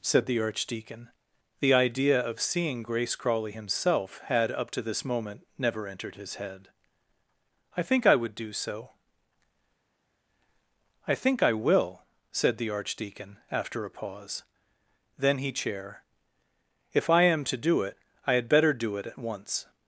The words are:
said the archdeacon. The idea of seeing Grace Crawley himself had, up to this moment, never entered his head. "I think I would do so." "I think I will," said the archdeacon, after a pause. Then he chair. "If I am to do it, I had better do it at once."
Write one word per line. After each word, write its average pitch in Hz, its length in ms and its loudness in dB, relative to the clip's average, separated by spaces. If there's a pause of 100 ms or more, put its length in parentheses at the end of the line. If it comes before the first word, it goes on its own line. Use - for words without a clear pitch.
said 120 240 2
the 120 140 -2
archdeacon. 113 680 -6 (500)
The 131 160 4
idea 127 440 2
of 120 220 -4
seeing 151 400 -2
Grace 117 340 -4
Crawley 113 360 -2
himself 107 760 -2
had, 117 260 2
up 131 200 -6
to 127 100 -4
this 107 240 -4
moment, 113 360 -4 (180)
never 110 280 -2
entered 98 280 -10
his 101 200 -10
head. 98 340 -10 (1080)
"I 180 60 0
think 254 240 2
I 170 80 10
would 117 180 -2
do 110 180 -8
so." 107 400 -8 (2250)
"I 147 80 2
think 262 260 0
I 131 100 4
will," 110 520 2 (260)
said 120 280 0
the 113 120 -2
archdeacon, 101 680 -8 (120)
after 117 340 -4
a 98 60 -8
pause. 101 540 -10 (760)
Then 139 200 2
he 139 120 -4
chair. 101 540 -8 (880)
"If - 180 2
I 170 120 6
am 165 240 4
to - 100 -2
do 131 260 2
it, 98 160 -4 (280)
I 131 80 4
had 120 140 2
better 151 240 6
do 110 240 -2
it 101 120 -4
at - 100 -12
once." 113 480 -6 (220)